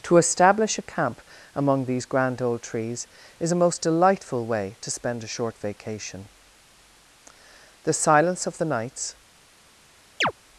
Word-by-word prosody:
To 175 Hz, -, +6 dB
establish 180 Hz, +6 st, +6 dB
a -, -, -8 dB
camp -, -, -3 dB, 0.3 s
among 135 Hz, -1 st, +1 dB
these 125 Hz, -1 st, -3 dB
grand 130 Hz, -2 st, 0 dB
old 120 Hz, -2 st, -1 dB
trees 115 Hz, +1 st, -6 dB, 0.3 s
is 170 Hz, 0 st, -1 dB
a 175 Hz, 0 st, +1 dB
most 175 Hz, -1 st, +3 dB
delightful 165 Hz, -8 st, +2 dB
way 105 Hz, -2 st, -3 dB
to -, -, -9 dB
spend 120 Hz, -3 st, -4 dB
a -, -, -12 dB
short 115 Hz, 0 st, -5 dB
vacation. 105 Hz, -1 st, -9 dB, 1.5 s
The 160 Hz, -, +1 dB
silence 165 Hz, +4 st, +4 dB
of 180 Hz, -1 st, -6 dB
the 170 Hz, -, -1 dB
nights 125 Hz, -4 st, -4 dB
130 Hz, 135 wpm, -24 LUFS, 115-170 Hz, 1.5 s, To